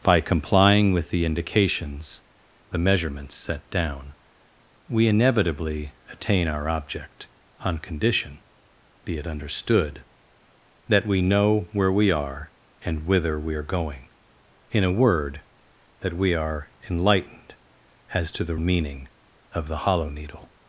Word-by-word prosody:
By - - +7
complying 100 +1 +5
with 85 -1 -1
the 85 -1 +1
indications 80 -3 -1 0.5
the - - -3
measurements 85 -6 0
set - - -4
down, 70 -4 -3 0.7
we 115 0 +3
inevitably 85 - +2 0.2
attain 95 -6 0
our 75 0 -3
object, 80 -4 -6 0.3
on 85 -4 -3
condition, 75 -2 -1 0.6
be 85 - -5
it 75 - -8
understood, 75 -1 -1 0.8
that 100 +1 +4
we 95 -2 +2
know 100 +1 +3
where 95 -2 +2
we 100 +1 +4
are 75 -2 -4 0.3
and 80 -2 -4
whither 85 -5 +2
we 80 +1 -4
are 75 - -4
going, 75 -7 -5 0.6
in 105 - +2
a 90 - +3
word, 90 - +2 0.6
that 90 -3 -3
we 95 -1 +2
are 80 -2 -4 0.2
enlightened 95 +2 0 0.6
as 85 -3 0
to - - -3
the 85 -1 -4
meaning 80 -6 -1 0.5
of 80 -3 -4
the 80 -1 -5
Hollow 85 -3 +1
Needle. 75 0 -13
85 Hz, 130 wpm, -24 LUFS, 75-95 Hz, 0.8 s, By